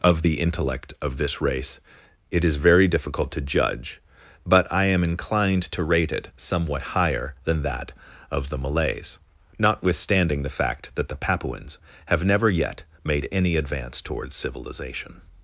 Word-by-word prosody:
Of 85 -2 +5
the 80 -4 +2
intellect 85 -6 -2
of 65 -3 -4
this 70 0 -1
race 65 +2 +1 0.5
it 85 0 +1
is 80 -3 +4
very 85 +6 +7
difficult 85 - -1
to - - -4
judge, 70 0 -1 0.4
but 95 -1 +5
I 95 +3 +3
am 95 -2 +3
inclined 95 +2 +1
to 90 - -1
rate 85 0 +2
it - - -4
somewhat 80 -5 -1
higher 70 +2 0
than 80 -2 0
that 70 -4 -5 0.4
of 70 0 -3
the - - -5
Malays, 75 +4 -2 0.4
notwithstanding 85 -8 +4
the 70 - -4
fact - - -3
that - - -2
the - - -7
Papuans - - -3 0.3
have 85 +1 +1
never 105 +3 +4
yet 85 -4 -1 0.2
made 75 -2 -1
any 90 -3 +1
advance 70 -5 -1
towards - - -7
civilization. - - -6
80 Hz, 155 wpm, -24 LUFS, 70-90 Hz, 0.5 s, very